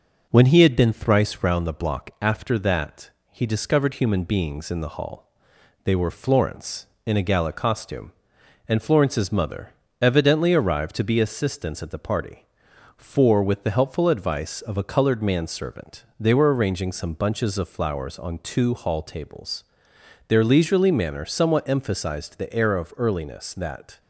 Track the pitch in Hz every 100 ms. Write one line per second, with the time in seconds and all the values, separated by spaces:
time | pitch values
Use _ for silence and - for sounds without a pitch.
0 | _ _ _ 120 127 170 165 120 117 -
1 | - 104 104 - 92 87 82 76 80 69
2 | - _ 107 110 - 117 98 85 73 -
3 | - _ _ - 117 107 - 147 139 -
4 | 120 98 87 104 80 73 - 87 76 -
5 | 50 - _ _ _ _ _ _ - 92
6 | 87 - - 131 80 - - - - _
7 | - 104 90 92 80 - 117 110 - 62
8 | - _ _ _ _ _ - 110 - 156
9 | 139 - 95 101 78 - - _ _ _
10 | 123 135 139 156 175 175 98 73 80 -
11 | 104 113 107 - 143 - 82 78 76 78
12 | - 92 - - _ _ _ _ - _
13 | - - 127 104 98 98 113 101 135 -
14 | 175 123 90 76 82 - - 98 - -
15 | 139 117 104 90 82 - 64 - - -
16 | _ _ 107 123 151 131 98 90 92 -
17 | 87 80 104 107 110 95 87 - 80 71
18 | 67 - 85 82 - - 123 120 92 80
19 | - - 73 - - - _ _ _ _
20 | - - _ 110 113 139 165 185 190 143
21 | 82 71 78 - 165 156 - 135 - 98
22 | 85 76 - - 95 113 110 95 80 -
23 | 117 92 73 53 - - 85 65 - -